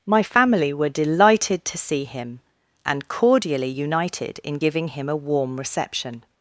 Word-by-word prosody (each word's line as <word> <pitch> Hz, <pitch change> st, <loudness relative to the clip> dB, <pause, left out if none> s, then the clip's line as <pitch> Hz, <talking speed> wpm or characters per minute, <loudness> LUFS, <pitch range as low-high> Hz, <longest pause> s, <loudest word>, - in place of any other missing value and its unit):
My 215 Hz, +1 st, +4 dB
family 215 Hz, -, +3 dB
were 150 Hz, +1 st, -1 dB
delighted 175 Hz, +6 st, +4 dB
to 175 Hz, -, -4 dB
see 145 Hz, -4 st, -3 dB
him, 125 Hz, -3 st, -11 dB, 0.5 s
and 140 Hz, -1 st, -3 dB
cordially 185 Hz, -, +2 dB
united 150 Hz, +6 st, -4 dB
in 145 Hz, 0 st, -6 dB
giving 160 Hz, +2 st, -1 dB
him 140 Hz, -1 st, -8 dB
a 150 Hz, -, -1 dB
warm 140 Hz, -3 st, -2 dB
reception. 125 Hz, -2 st, -6 dB
150 Hz, 150 wpm, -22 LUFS, 140-175 Hz, 0.5 s, My